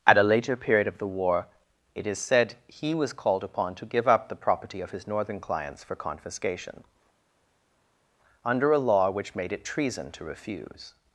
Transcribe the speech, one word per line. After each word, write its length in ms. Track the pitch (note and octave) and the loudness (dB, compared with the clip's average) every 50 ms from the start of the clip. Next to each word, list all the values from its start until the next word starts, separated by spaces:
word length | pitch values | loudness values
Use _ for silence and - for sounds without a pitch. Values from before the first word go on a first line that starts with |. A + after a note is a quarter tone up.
| _ | _
At 100 | - G#2 | 8 8
a 60 | G2+ G2+ | 8 8
later 340 | G#2 G#2+ A#2 A#2 - B2+ | 6 4 4 2 0 -4
period 300 | B2 - - A2+ G#2+ G2+ | -2 2 4 4 4 4
of 100 | G#2 F#2 | 2 -4
the 80 | - G#2+ | -6 -8
war, 400 | G2 F#2+ F#2+ F#2 F2+ F2 F2 - - _ _ _ _ _ _ _ _ _ | -6 -4 -2 0 2 2 0 -2 -6 _ _ _ _ _ _ _ _ _
it 120 | - F#2+ | -8 -6
is 120 | G#2 G2 | -6 -6
said 360 | - - - C3 B2 A#2 G#2 - _ _ | -6 0 2 4 4 4 2 -4 _ _
he 280 | - - - D3+ D3+ D#3+ | -20 -14 -8 -4 -4 -2
was 180 | E3 C#3+ A#2+ | -2 -2 -4
called 320 | - - - A2 F#2+ F#2+ G2+ | -4 -4 0 0 0 0 -2
upon 300 | G2 - - F#2+ F2+ F#2 | -6 -4 -4 -4 -4 -4
to 180 | - A#2+ A2 | -10 -10 -2
give 160 | - A#2+ A#2 | -2 2 4
up 220 | B2+ A#2 A2 - - | 4 4 4 2 -6
the 120 | G#2 - | -12 -2
property 380 | - - F#2 - - G2 - F#2+ | 0 0 0 0 -2 -12 -10 -10
of 120 | F2 E2+ | -8 -8
his 140 | - F#2+ - | -10 -12 -8
Northern 360 | G#2+ G#2 G#2+ G#2 - G#2 F#2+ | -4 -4 -4 -4 -4 -6 -10
clients 420 | - - F2+ D#2+ D2+ C#2+ C#2+ - - | -6 -4 -4 -4 -4 -8 -10 -14 -10
for 120 | - F#2 | -12 -10
confiscation, 920 | - - D#2+ D2 - - F2 - - - G2 F2+ F2+ - - - - - _ _ _ _ _ _ _ _ _ _ _ _ _ _ _ _ _ _ _ _ _ _ _ _ _ _ _ _ _ _ _ _ | -8 -6 -8 -8 -8 -10 -12 -10 -4 -4 -4 -4 -4 -10 -14 -16 -16 -20 _ _ _ _ _ _ _ _ _ _ _ _ _ _ _ _ _ _ _ _ _ _ _ _ _ _ _ _ _ _ _ _
under 280 | A#2 B2 B2+ C3+ D3 | 0 0 2 4 4
a 120 | D3+ C#3+ C3 | 2 2 4
law 240 | A#2+ G#2 G2 F#2+ G2 | 4 4 4 4 2
which 260 | F#2+ G2+ G2 - - | 0 -2 -6 -6 -6
made 180 | G2+ F2+ F2+ | -6 -4 -4
it 120 | G2+ G2+ | -6 -8
treason 480 | - - - - D3 B2+ G#2+ F2 C#2 C#2 | -8 -6 -4 -2 -2 -2 -4 -6 -10 -12
to 140 | - - D#2+ | -12 -12 -10
refuse. 720 | D#2 - - - A#2 G2+ D#2+ - - - - - - _ _ _ _ | -12 -12 -10 -10 -10 -10 -10 -10 -14 -16 -18 -20 -20 _ _ _ _